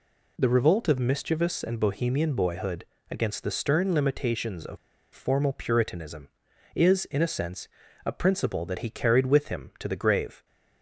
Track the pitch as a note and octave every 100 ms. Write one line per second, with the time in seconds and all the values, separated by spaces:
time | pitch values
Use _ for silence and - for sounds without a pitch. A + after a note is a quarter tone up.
0 | _ _ _ - B2+ B2 C3+ G#3 G#3 B2+
1 | B2 C#3 - F#3 F3 - - A#2 G#2+ -
2 | B2 C3+ D#3+ B2 F2+ F2+ G2 E2+ - _
3 | _ A2+ A2 - - - - D#3 F#3+ D#3+
4 | C#3 - B2 A#2 A#2 F2+ D2+ G#2 _ _
5 | _ - - C#3 C#3+ - - A#2 A2 F2
6 | D#2+ D2+ C#2+ _ _ _ _ - E3+ F#3+
7 | - C#3+ E3 - F2 F2+ - _ - _
8 | - - F#3 G3 B2+ F2 E2+ F#2 A#2 -
9 | A#2+ B2 C3 C#3+ - E2 C2 _ G2+ F#2+
10 | A2 G2+ C#2 - _ _ _ _